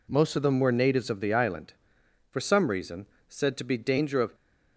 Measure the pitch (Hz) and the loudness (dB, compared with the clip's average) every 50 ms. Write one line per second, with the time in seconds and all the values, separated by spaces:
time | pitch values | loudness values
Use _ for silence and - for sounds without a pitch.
0 | _ - 127 139 156 151 - 151 135 143 135 131 135 131 120 120 127 135 127 131 | _ 0 2 2 2 2 0 0 0 2 2 4 2 2 2 4 2 2 2 0
1 | 110 - 110 95 107 101 104 120 123 107 87 78 76 - _ _ _ _ _ _ | -2 -2 -6 -4 -2 0 2 2 2 0 -2 -6 -12 -16 _ _ _ _ _ _
2 | _ _ _ _ _ _ _ 135 - - 202 208 185 123 98 92 80 - 85 90 | _ _ _ _ _ _ _ -8 0 2 2 2 2 2 -2 -4 -4 -8 -10 -12
3 | 101 _ _ _ _ _ - - 147 139 127 - 131 123 135 117 107 - 131 135 | -12 _ _ _ _ _ -6 -2 -2 -2 -2 -4 -4 -4 -4 -2 0 0 0 0
4 | 156 143 139 131 117 98 - _ _ _ _ _ _ _ _ | 0 0 0 -2 -2 -2 -4 _ _ _ _ _ _ _ _